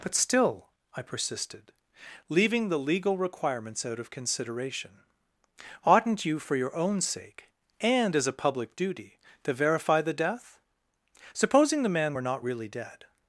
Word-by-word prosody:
"But - - -5
still," 250 0 +3 0.2
I - - -7
persisted, - - -6 0.5
"leaving 220 +7 +3
the 160 -3 0
legal 185 +7 0
requirements 130 - -3
out 115 -1 -6
of 115 - -10
consideration, 125 -1 -5 0.8
oughtn't 215 +3 +5
you 155 -1 -1
for 145 - -3
your 130 +2 -2
own 185 +4 0
sake, 180 - -4 0.3
and 225 -5 +3
as 145 -3 +3
a 135 - -1
public 130 -5 -2
duty, 185 0 -6 0.2
to 145 - -1
verify 155 +3 +3
the 160 0 -3
death? 170 +10 -4 0.7
Supposing 290 +1 +4
the 225 - +2
man 155 -5 0
were 130 - -4
not 125 0 -4
really 120 -3 -5
dead?" - - -12
155 Hz, 150 wpm, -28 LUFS, 130-195 Hz, 0.8 s, oughtn't